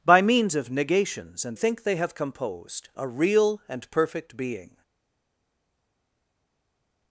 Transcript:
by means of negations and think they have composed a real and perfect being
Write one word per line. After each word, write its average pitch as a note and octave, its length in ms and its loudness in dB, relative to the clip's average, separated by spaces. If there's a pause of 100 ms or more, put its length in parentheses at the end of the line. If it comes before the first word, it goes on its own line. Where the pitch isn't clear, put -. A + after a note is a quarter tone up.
by F3+ 180 8
means G#3+ 340 2
of B2+ 160 -4
negations C#3 720 -2
and A#2 140 -10
think A3+ 300 -2
they G3 140 -2
have E3+ 180 -4
composed A2 800 -8
a C3+ 120 -6
real G#3 640 2
and B2 220 -10
perfect D#3 460 -2
being A#2 400 -8 (2250)